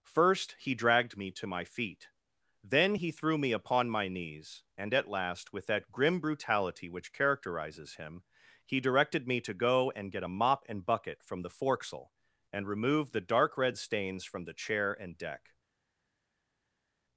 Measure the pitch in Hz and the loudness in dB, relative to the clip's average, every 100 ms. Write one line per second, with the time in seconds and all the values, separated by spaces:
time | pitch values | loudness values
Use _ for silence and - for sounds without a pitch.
0 | - - 175 190 - - - 117 117 120 | 0 4 6 4 -2 -8 -4 2 6 6
1 | 120 101 95 - 104 90 87 - 110 - | 4 -6 -8 -6 -6 -4 -6 -6 -6 -8
2 | - _ _ _ _ _ 98 135 190 208 | -20 _ _ _ _ _ 2 4 4 2
3 | 170 - 156 156 135 107 - 127 120 107 | -4 -2 0 2 2 0 2 2 2 0
4 | 98 92 85 76 80 - _ - 104 131 | -2 -4 -8 -12 -16 -20 _ -10 0 0
5 | - 98 90 87 - 98 - 104 - 123 | 0 -4 -4 -6 -8 -10 -2 -2 -2 0
6 | 147 180 156 151 - 107 92 - 87 90 | 2 2 -2 -4 0 2 0 -4 -10 -10
7 | - - 139 139 95 85 78 76 76 - | -12 0 0 0 -4 -6 -6 -10 -16 -14
8 | 78 85 _ _ - _ - 135 127 131 | -14 -14 _ _ -20 _ -4 0 4 4
9 | 147 160 123 123 - 92 120 127 131 110 | 4 0 -2 -2 -2 0 4 4 2 -4
10 | 98 98 90 95 120 135 - 104 92 113 | -6 -6 -6 2 2 2 0 -8 0 -2
11 | - 76 - 95 87 - 135 123 - 67 | -2 -12 -10 -8 -8 -4 0 0 -2 -12
12 | 64 _ _ _ _ 101 101 104 120 151 | -16 _ _ _ _ -6 -4 -2 2 2
13 | 139 110 90 117 151 - 127 - - 107 | 0 -4 2 4 4 2 0 0 -4 -2
14 | 95 95 - 95 82 - - 107 101 101 | -2 -6 -8 -10 -10 -10 -2 0 0 -2
15 | 92 80 82 69 _ _ _ _ _ _ | -10 -8 -8 -10 _ _ _ _ _ _
16 | _ _ _ _ _ _ _ _ _ _ | _ _ _ _ _ _ _ _ _ _
17 | _ | _